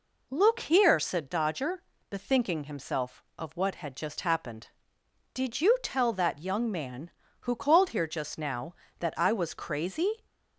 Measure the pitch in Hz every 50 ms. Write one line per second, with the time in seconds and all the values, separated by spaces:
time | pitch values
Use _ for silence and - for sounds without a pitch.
0 | _ _ _ _ _ _ 262 302 381 440 453 - - - 320 392 415 320 185 156
1 | - - - 170 143 - - 165 156 156 156 - 262 320 370 359 _ _ _ _
2 | _ _ - 190 - - 269 262 240 - 170 156 143 139 147 139 - - 151 135
3 | 127 123 - - _ _ _ - 165 147 - 180 185 196 180 - - 143 127 -
4 | 156 151 - - - 180 165 165 - 127 110 113 - - _ _ _ _ _ _
5 | _ _ _ _ _ _ _ - 262 247 - - 302 392 508 508 - - - 269
6 | 247 240 208 180 180 165 - 143 156 185 190 220 240 233 202 170 143 127 127 123
7 | 160 175 _ _ _ _ _ _ - - 247 240 - 285 311 359 381 359 - 202
8 | 165 156 - 160 151 - - - 151 143 131 120 127 165 - _ - _ _ _
9 | 180 165 - - 170 190 233 208 175 156 - - - - 156 147 160 190 - -
10 | 339 403 453 - _ _ _ _ _ _ _